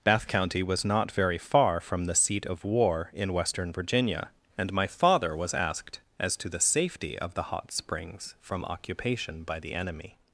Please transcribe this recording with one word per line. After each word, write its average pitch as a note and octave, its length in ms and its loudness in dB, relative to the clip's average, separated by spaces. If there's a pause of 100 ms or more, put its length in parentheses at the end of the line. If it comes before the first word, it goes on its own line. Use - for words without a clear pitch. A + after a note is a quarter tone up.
Bath A2 240 6
County F#2 360 2
was F#2 200 0
not G#2 280 2
very F2+ 260 2
far G#2 420 4
from F2 260 -2
the F2 100 -2
seat - 320 2
of F2+ 160 -6
war G2+ 500 2
in F#2+ 200 -2
western F2 380 -2
Virginia, A2+ 600 0 (260)
and G2 160 -2
my F#2+ 140 2
father E3 480 2
was F2 180 -2
asked - 480 -4 (180)
as F#2 180 0
to - 120 -8
the E2+ 100 -6
safety - 600 0
of F2 160 -6
the F2 80 -2
Hot - 280 -6
Springs - 680 -8
from - 260 -6
occupation F2 760 -6
by D#2+ 160 -6
the E2 160 -8
enemy. E2+ 460 -6 (140)